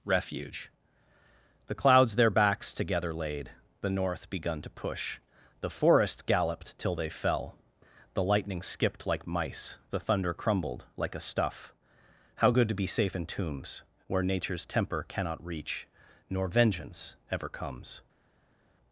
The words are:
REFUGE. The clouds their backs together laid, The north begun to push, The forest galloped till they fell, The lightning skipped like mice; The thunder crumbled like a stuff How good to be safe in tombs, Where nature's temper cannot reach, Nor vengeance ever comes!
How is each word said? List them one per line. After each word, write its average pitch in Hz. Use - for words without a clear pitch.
REFUGE. -
The 107
clouds 127
their 113
backs 101
together 87
laid, 76
The 101
north 95
begun 82
to -
push, -
The 92
forest 143
galloped 85
till 92
they 80
fell, 78
The 98
lightning 95
skipped -
like 85
mice; 82
The 95
thunder 95
crumbled 87
like 82
a 80
stuff -
How 113
good 117
to 104
be 95
safe 98
in 85
tombs, -
Where 95
nature's 92
temper 90
cannot 85
reach, 82
Nor 95
vengeance 92
ever 82
comes! -